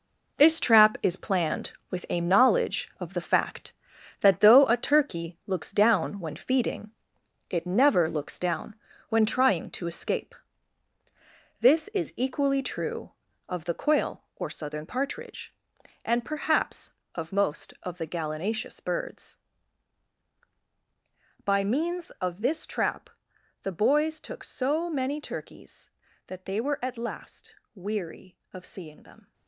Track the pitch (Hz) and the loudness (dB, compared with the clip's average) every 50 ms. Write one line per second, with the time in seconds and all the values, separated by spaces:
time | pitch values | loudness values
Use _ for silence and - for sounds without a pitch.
0 | _ _ _ _ _ _ _ - 285 320 320 - - - 226 220 214 214 214 - | _ _ _ _ _ _ _ 6 6 6 8 4 2 4 6 6 6 6 2 0
1 | - 185 165 - - - 196 180 170 156 - - - - - _ _ _ - 180 | 0 -2 -2 -2 -4 -2 0 0 0 0 -2 -4 -6 -10 -12 _ _ _ -8 -8
2 | - - 175 175 170 175 180 214 254 254 185 - 87 185 - - - - _ _ | -4 -4 -2 -2 2 4 4 6 6 6 4 2 0 -2 -4 -8 -8 -10 _ _
3 | 185 165 185 175 - - - - - - - - _ - _ _ _ _ - - | -10 -6 -6 -8 -2 0 0 0 0 -2 -12 -14 _ -14 _ _ _ _ -20 -20
4 | - - - _ - 196 190 - - 208 233 269 - 175 233 240 - - 285 302 | -20 -20 -10 _ 4 4 4 8 8 10 10 10 8 6 2 -2 2 4 4 4
5 | 285 - - 170 165 165 - _ _ - 190 170 - - - 196 208 233 214 175 | 4 2 -4 -6 -6 -6 -10 _ _ -4 -4 -2 -2 -2 2 4 4 4 4 2
6 | 156 143 170 202 - - - - - - 254 269 220 156 95 95 - - _ _ | 0 -4 -6 -6 -8 -8 -8 -10 -4 0 0 0 0 0 -4 -6 -12 -14 _ _
7 | _ _ _ _ _ _ _ _ _ _ - 165 - 175 180 208 269 294 220 185 | _ _ _ _ _ _ _ _ _ _ -4 -4 -2 0 2 4 4 4 4 4
8 | 160 160 165 151 143 - - - 180 175 165 156 - - - _ _ _ - - | 2 2 0 -4 -4 -4 -6 -2 -2 -2 -2 -2 -6 -12 -14 _ _ _ -20 -20
9 | _ _ 220 226 220 220 - 247 262 262 190 160 - 175 - - - 170 - - | _ _ 2 2 2 2 2 2 2 2 2 0 -4 -8 -8 -6 -4 -4 -4 -4
10 | - - 196 - - _ - - _ _ _ _ _ _ _ _ _ _ _ _ | -2 -2 -2 -2 -2 _ -20 -20 _ _ _ _ _ _ _ _ _ _ _ _
11 | _ _ _ _ _ - - _ _ _ _ _ 214 254 311 320 - - - 190 | _ _ _ _ _ -20 -20 _ _ _ _ _ 6 6 6 6 0 -4 -4 -4
12 | 165 - _ - 254 262 262 - 277 277 277 277 269 - - - 170 156 - - | -4 -4 _ -4 -4 -2 0 0 0 2 0 0 -2 -4 -6 -4 -4 -4 -4 -6
13 | - 180 _ _ _ _ _ _ _ - 185 170 160 - 165 - - 294 311 247 | -8 -10 _ _ _ _ _ _ _ -6 -6 -4 -2 -4 -4 0 2 2 2 2
14 | 147 110 - - _ _ _ _ 180 151 - - 156 147 - 151 156 - - 247 | 2 -2 -6 -10 _ _ _ _ -6 -6 -6 -6 -6 -6 -6 -6 -8 -4 -2 -2
15 | 277 269 - - - - - - - - _ _ _ _ _ _ _ - _ _ | -2 -2 -4 -10 -10 -10 -12 -14 -16 -16 _ _ _ _ _ _ _ -20 _ _
16 | _ - 233 240 240 - 311 294 - - 311 226 - - - - - - _ _ | _ 0 0 0 0 -4 -8 -6 0 0 2 2 2 -2 -4 -6 -6 -8 _ _
17 | _ _ _ - 156 - 190 202 202 156 156 - - - - - - 185 175 - | _ _ _ -6 -6 -2 0 0 0 0 -2 -6 -12 -12 -14 -8 -8 -8 -6 -6
18 | 165 160 - 170 160 151 156 156 165 214 226 - - - - - _ 180 175 156 | -6 -4 -4 -4 -4 -4 -4 -2 -2 -2 -2 -4 -6 -8 -12 -8 _ -4 -2 -2
19 | - - - - - - - _ _ _ _ _ _ _ _ _ _ _ _ _ | -4 -6 -10 -10 -12 -12 -12 _ _ _ _ _ _ _ _ _ _ _ _ _
20 | _ _ _ _ _ _ _ _ _ _ _ _ _ _ _ _ _ _ _ _ | _ _ _ _ _ _ _ _ _ _ _ _ _ _ _ _ _ _ _ _
21 | _ _ _ _ _ _ _ _ _ - 196 196 196 202 233 294 330 349 349 359 | _ _ _ _ _ _ _ _ _ 0 0 0 2 0 0 0 0 -2 -2 -4
22 | 330 - - _ - 180 175 185 214 269 320 - - - - - 208 160 - - | -6 -10 -8 _ -4 -4 -4 -2 -2 -2 -2 -2 -6 -8 -4 -2 -2 -2 -2 -6
23 | _ - _ _ _ _ _ _ _ _ _ _ - 190 175 165 208 247 285 294 | _ -20 _ _ _ _ _ _ _ _ _ _ -8 -8 -2 2 2 4 4 2
24 | 302 320 302 - - - 160 - - - - - 254 269 302 320 339 349 320 262 | 0 -2 -4 -8 -10 -10 -10 -10 -10 -10 -6 -4 -2 0 0 -2 -2 -4 -2 -2
25 | 254 262 294 302 285 - 202 156 151 - - - 87 - - - - - _ _ | -2 -2 -4 -6 -6 -6 -8 -8 -8 -10 -18 -18 -16 -16 -14 -14 -14 -14 _ _
26 | _ _ _ _ _ _ 190 180 _ - 190 208 240 285 294 - - 262 254 226 | _ _ _ _ _ _ -12 -10 _ -4 -2 -2 0 -2 -2 -2 -4 -6 -4 -4
27 | 233 214 160 135 - - - - - - - _ _ _ _ - 170 202 220 202 | -6 -6 -6 -8 -12 -14 -14 -14 -14 -16 -20 _ _ _ _ -10 -6 -4 -2 -2
28 | 175 160 - - 202 185 _ _ _ _ - 180 - - - 131 120 156 151 - | -4 -4 -10 -14 -16 -20 _ _ _ _ -14 -12 -12 -10 -10 -8 -10 -10 -14 -16
29 | - - - - - _ _ _ _ | -20 -20 -20 -20 -20 _ _ _ _